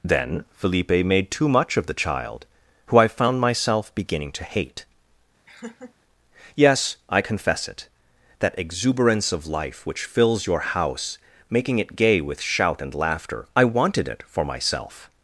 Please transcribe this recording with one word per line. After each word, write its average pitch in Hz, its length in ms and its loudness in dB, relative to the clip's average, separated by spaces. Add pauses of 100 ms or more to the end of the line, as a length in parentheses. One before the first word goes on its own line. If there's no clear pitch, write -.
Then 73 420 -2 (100)
Felipe 90 500 0
made 95 240 2
too - 180 -2
much 139 300 0
of - 80 -2
the - 80 -8
child, 60 520 -6 (400)
who 117 120 6
I 113 100 8
found 127 320 0
myself 117 540 0
beginning 80 380 -4
to - 120 -12
hate. - 420 -6 (1700)
Yes, 139 420 4 (120)
I 98 120 4
confess 98 500 -2
it, - 180 -18 (520)
that 95 180 0
exuberance 107 760 0
of 78 140 -8
life 78 380 -6
which - 200 -6
fills 113 420 2
your 85 140 0
house, - 580 -4 (320)
making 123 280 0
it - 160 -4
gay 110 260 4
with 71 200 -6
shout - 400 0
and 69 140 -10
laughter 80 600 -4
I 127 100 6
wanted 120 440 0
it - 180 -10
for - 180 -4
myself. - 680 -8 (120)